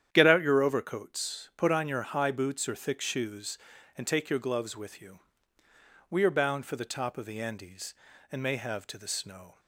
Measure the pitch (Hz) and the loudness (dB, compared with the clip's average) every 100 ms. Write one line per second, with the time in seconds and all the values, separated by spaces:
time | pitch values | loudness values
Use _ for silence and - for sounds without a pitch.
0 | _ - 156 170 151 139 139 135 - 113 | _ 8 10 8 6 4 4 0 -4 -10
1 | - - - - - - 170 160 151 131 | -10 -8 -8 -10 -14 -2 2 2 0 -4
2 | 110 147 143 127 135 139 - 107 - 131 | -2 0 0 2 -2 -2 -6 -4 -6 -4
3 | - 135 110 104 104 - - - - - | -4 -4 -4 -6 -10 -12 -16 -20 -18 -10
4 | 123 156 151 139 127 120 113 107 104 - | -2 -2 0 -2 0 -2 -4 -12 -14 -16
5 | 101 95 _ _ _ _ _ - - - | -20 -20 _ _ _ _ _ -20 -20 -20
6 | _ 170 196 151 139 139 127 127 117 - | _ 2 4 4 2 -2 -6 -6 -6 -4
7 | 123 - 110 107 113 107 90 92 - - | -4 -6 -10 -6 -6 -6 -14 -14 -14 -16
8 | - - _ 135 131 131 117 107 - 107 | -20 -20 _ -6 -4 -4 -4 -6 -8 -14
9 | 101 - 98 95 92 - | -8 -8 -8 -16 -20 -20